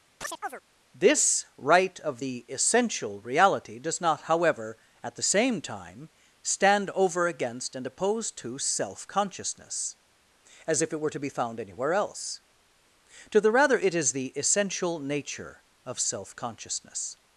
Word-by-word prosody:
This - - +5
right 185 +1 +4
of 145 -6 -6
the 130 -2 -8
essential 225 - +1
reality 120 - +2
does 165 +8 -4
not, 155 -4 +1
however, 155 -10 0 0.3
at, 120 0 -10
the - - -13
same 215 +1 +3
time 110 - -13 0.3
stand 200 0 +3
over 180 -2 +2
against 125 -6 -5
and 130 0 -9
opposed 205 - -3
to 120 +2 -10
self - - -2
consciousness, 200 -1 -4 0.7
as 160 0 +2
if 160 - -2
it 155 - -4
were 150 - -1
to 155 - -9
be 140 -1 -5
found 115 -4 -5
anywhere 100 -2 -4
else; - - -3 0.9
to 215 - +6
the 215 0 +4
rather 270 +2 +6
it 195 -2 +1
is 150 -6 +3
the 130 -1 -5
essential 180 +1 +1
nature 140 0 -7 0.2
of - - -10
self - - -2
consciousness. - - -7
160 Hz, 140 wpm, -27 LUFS, 130-195 Hz, 0.9 s, to